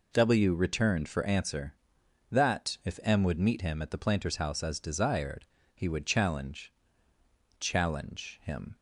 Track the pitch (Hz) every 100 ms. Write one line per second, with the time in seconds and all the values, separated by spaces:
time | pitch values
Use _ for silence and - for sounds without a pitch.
0 | _ - 117 117 98 85 90 - 110 87
1 | 73 - 73 98 - 73 71 _ _ _
2 | _ _ _ 117 139 104 - - - -
3 | 113 104 92 82 101 117 87 78 78 -
4 | - 101 87 - 76 71 80 73 82 78
5 | 123 101 69 - - _ _ _ 90 78
6 | 71 - 98 73 67 67 - _ _ _
7 | _ _ _ _ _ _ - 92 85 73
8 | - - - - - 69 50 -